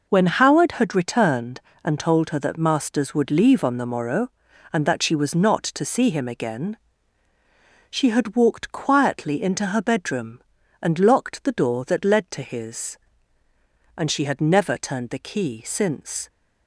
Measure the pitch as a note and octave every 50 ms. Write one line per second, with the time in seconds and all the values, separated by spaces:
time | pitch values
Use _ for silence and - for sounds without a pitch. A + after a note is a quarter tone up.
0 | _ _ G#3+ F#3+ F#3 F3 - - B3+ C4+ D4 E4 F4 D#4 - - A#3+ F3 - F#3
1 | F3 - - B3 A3 E3 C3+ A#2+ A#2 A#2+ B2+ - _ _ _ _ _ - D3+ C#3
2 | - E3 E3 D#3+ D#3+ - - C#3+ - D3 - E3 D#3+ D#3+ D#3 D3 - - - D3+
3 | C#3 - - D3+ C#3 - D3 D#3+ G#3 C4 C4+ - - C3 A#2+ B2 A#2+ A#2+ A#2+ A#2+
4 | A#2+ A#2 C3 F#3+ B3 - _ _ _ _ _ _ _ - - D#3+ D3 F3+ - -
5 | - - E3 D3 D3 C#3+ - E3+ F#3+ A3 - - - - _ - D3 - - -
6 | B3+ B3 D#3 D#3 B2+ B2 A#2+ _ A#2+ A2+ A2 A#2 D#3 G3+ A3 _ _ _ _ _
7 | _ _ _ _ _ _ _ _ _ _ _ _ _ _ _ _ _ _ - -
8 | - B3 G#3+ B3 A3+ G#3 - A#3+ A#3+ A3+ - - - - - - - - C#4 C#4+
9 | C4+ F#3+ - - - D3+ C#3+ - - F3+ F#3+ - G#3 F#3+ G3 A3+ F#3 - A#3 A3+
10 | _ - C#3 B2 A2+ A2+ A#2 - _ _ _ _ _ _ _ _ - E3+ D#3+ D#3+
11 | F#3+ G#3+ C4+ - _ - - - _ C#4+ B3 - D#3 B2 A#2+ B2 B2+ - F3+ E3
12 | - G3 G#3 G#3+ G3 _ - - C3 - - A#2 A2+ A2+ A2+ - - - - _
13 | _ _ _ _ _ _ _ _ _ _ _ _ _ _ _ _ _ _ _ -
14 | D#3 D3 - - D3 C#3 C#3 _ D#3 D3+ F3 G3+ F#3+ - B2 - - - C#3+ B2+
15 | A#2+ A2+ - C3+ - - - G#3+ F#3+ C#3+ A2+ A2 - - - - G#3+ F#3+ C3+ -
16 | _ - - - - _ _ _ _ _ _ _ _